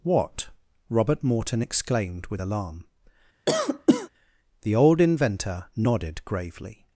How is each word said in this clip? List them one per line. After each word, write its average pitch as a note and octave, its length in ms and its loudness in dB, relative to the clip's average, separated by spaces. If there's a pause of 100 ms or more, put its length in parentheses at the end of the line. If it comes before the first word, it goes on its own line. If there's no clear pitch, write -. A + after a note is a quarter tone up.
"What!" D#3 460 0 (400)
Robert A2+ 340 2
Morton A#2 380 0
exclaimed G2 680 -4
with F#2+ 140 -6
alarm. F#2 480 -6 (1700)
The G#2+ 140 0
old D#3 260 6
inventor A2 760 0
nodded A2 520 -2
gravely. F2+ 580 -8 (100)